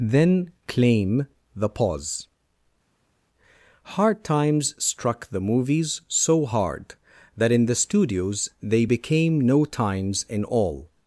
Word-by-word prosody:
Then 170 +9 +3 0.2
claim 120 +1 +2 0.3
The 105 +1 -2
Pause. 75 -7 -3 1.6
Hard 215 +1 0
times 150 -2 +1
struck 120 -2 -2
the 95 - -5
movies 135 - 0
so 160 -1 +3
hard 105 - -4 0.4
that 115 +1 +2
in 120 -1 +4
the 120 +1 0
studios 100 - 0
they 110 +2 +1
became 155 +6 +1
no 140 +5 +4
times 100 -6 -2
in 105 -2 -3
all. 95 - -2
120 Hz, 115 wpm, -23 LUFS, 105-150 Hz, 1.6 s, in